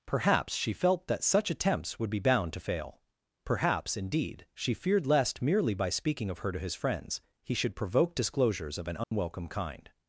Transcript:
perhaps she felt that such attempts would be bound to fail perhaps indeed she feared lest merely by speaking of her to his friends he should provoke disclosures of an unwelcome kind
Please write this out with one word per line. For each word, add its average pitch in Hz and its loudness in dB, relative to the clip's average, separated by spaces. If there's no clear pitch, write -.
perhaps 139 2
she - -2
felt 180 2
that - 0
such - 2
attempts 117 -2
would 110 0
be 104 0
bound 98 2
to 90 -8
fail 80 -4
perhaps 110 0
indeed 98 -2
she - -2
feared 180 0
lest 139 2
merely 147 2
by 92 0
speaking 127 -2
of 87 -4
her 98 -2
to 85 -4
his 92 -4
friends - -4
he 127 -4
should 117 -2
provoke 120 2
disclosures 107 0
of 85 -6
an 87 -4
unwelcome 92 -2
kind 85 -6